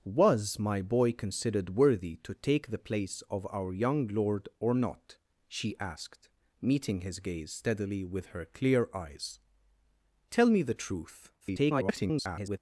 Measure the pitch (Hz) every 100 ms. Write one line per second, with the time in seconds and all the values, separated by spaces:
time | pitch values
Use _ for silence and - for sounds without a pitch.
0 | 98 117 202 120 101 - 104 101 95 120
1 | 120 120 104 - 120 104 92 95 143 107
2 | 87 80 - 98 - 147 131 110 - 107
3 | 98 - - 101 98 104 95 92 120 147
4 | 113 104 104 104 - _ 113 123 113 -
5 | _ - _ _ _ - 110 - 98 -
6 | - - _ _ _ _ 117 139 - 95
7 | 92 90 95 82 78 - 120 104 101 101
8 | 92 95 - 90 82 - 131 127 117 95
9 | 80 71 - - _ _ _ _ _ _
10 | _ _ _ - 240 208 127 110 - 92
11 | 80 - - _ - 92 147 143 202 -
12 | 180 151 98 90 98 101